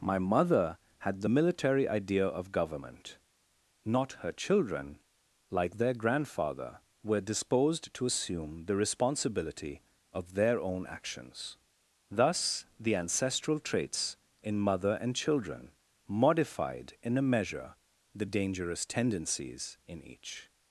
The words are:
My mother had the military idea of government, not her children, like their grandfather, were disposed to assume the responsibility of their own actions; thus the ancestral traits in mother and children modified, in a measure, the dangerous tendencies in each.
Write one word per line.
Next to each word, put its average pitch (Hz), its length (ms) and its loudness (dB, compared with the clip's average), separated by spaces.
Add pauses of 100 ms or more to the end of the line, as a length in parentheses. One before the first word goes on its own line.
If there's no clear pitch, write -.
My 95 140 2
mother 98 600 4 (220)
had 98 200 -4
the 104 80 0
military 139 600 2
idea 98 360 2
of 92 280 -4
government, 73 640 -4 (640)
not 127 400 -2
her 87 80 -2
children, 78 680 0 (520)
like 90 260 0
their 120 160 2
grandfather, 90 880 -2 (240)
were 104 160 2
disposed 127 760 0
to 127 100 -4
assume 82 600 -4
the 98 100 0
responsibility 98 1040 -2 (320)
of 90 220 -6
their 110 220 4
own 92 300 -2
actions; - 720 -12 (540)
thus 127 540 2 (120)
the 110 160 2
ancestral 131 640 0
traits - 600 -2 (260)
in 104 160 0
mother 101 420 2
and 123 140 -2
children 85 560 -2 (340)
modified, 101 960 2
in 120 160 0
a 135 40 2
measure, 98 520 0 (400)
the 104 120 -2
dangerous 95 600 -2
tendencies 80 1000 -4
in 82 160 -12
each. - 480 -16 (200)